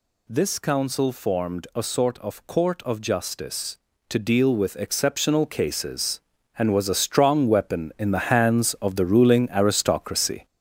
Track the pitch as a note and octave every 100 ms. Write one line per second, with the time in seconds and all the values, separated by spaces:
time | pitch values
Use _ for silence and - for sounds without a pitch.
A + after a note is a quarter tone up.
0 | _ _ - A#2 G3+ - - C#3 C3+ -
1 | C3 B2 G#2+ F#2 F2 F2 - - - -
2 | B2 - - - - E3+ F3 F3 - A2
3 | A2 F#2 - - C2+ - - - _ _
4 | _ A2+ G#2 A#2+ C3 A2+ F#2+ - G2+ -
5 | C#3+ - - D3+ D3+ - D#2+ - D2 C2
6 | - - _ _ _ - A2 G2+ G2 F2+
7 | - - C#3 D3 B2+ G#2+ - F2+ D#2+ -
8 | G#2 F#2 - A#2+ A#2 A#2 A#2 - G2+ F#2+
9 | F2+ G#2+ B2 A#2+ B2 G2 G2+ G2 - D#2+
10 | - - - - _ _